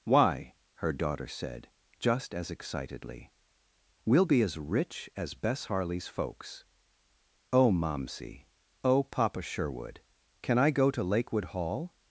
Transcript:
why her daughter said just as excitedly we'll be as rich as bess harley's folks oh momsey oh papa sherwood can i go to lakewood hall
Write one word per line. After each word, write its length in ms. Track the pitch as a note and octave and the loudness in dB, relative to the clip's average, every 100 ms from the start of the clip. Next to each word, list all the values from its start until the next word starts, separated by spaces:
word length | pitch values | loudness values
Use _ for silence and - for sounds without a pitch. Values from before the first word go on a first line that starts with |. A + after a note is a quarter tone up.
why 520 | - C3+ A2 C#2 - _ _ | 6 6 6 2 -8 _ _
her 180 | - E2 | -4 -2
daughter 340 | C2+ D2 D2 B1+ | 0 -2 -2 -8
said 420 | - C#2 A#1+ - _ _ _ | -8 -8 -8 -14 _ _ _
just 340 | A#2+ B2 - | 0 0 -4
as 160 | F2 E2+ | -8 -6
excitedly 800 | E2+ - D#2+ C2+ B1+ A#1 A#1+ - _ _ _ _ _ _ _ | -8 -6 -6 -6 -10 -10 -12 -16 _ _ _ _ _ _ _
we'll 200 | - C#3 | 2 4
be 160 | F3 C3+ | 6 4
as 160 | G2+ D#2+ | 4 -2
rich 520 | D2+ G#2+ F3 - - | -2 -2 -2 -8 -12
as 180 | - E2+ | -8 -8
bess 300 | - A2 C3 | -4 -4 -4
harley's 420 | - G2 F2 F2 - | -4 -2 -2 -4 -6
folks 580 | - C#2 G#1+ - - _ _ _ _ _ _ _ _ _ | -6 -6 -6 -16 -16 _ _ _ _ _ _ _ _ _
oh 180 | B2+ B2+ | 4 6
momsey 760 | F2+ E2 D2 B1+ - A1+ B1 _ _ _ _ | 4 0 -2 -6 -10 -12 -14 _ _ _ _
oh 200 | B2+ C3+ | 2 2
papa 380 | C#3 - A2+ - | 0 0 0 0
sherwood 600 | - - D2+ B1 A1+ - _ _ _ _ | -8 -4 -4 -4 -10 -14 _ _ _ _
can 160 | - A#2+ | 0 4
i 140 | D3 | 4
go 180 | C#3 C3+ | 4 2
to 140 | B2+ | 2
lakewood 420 | F#2 G#2 - A2 | 2 0 2 -2
hall 480 | F2 F#2 E2+ G#2+ F3 _ _ | -2 -4 -2 -4 -6 _ _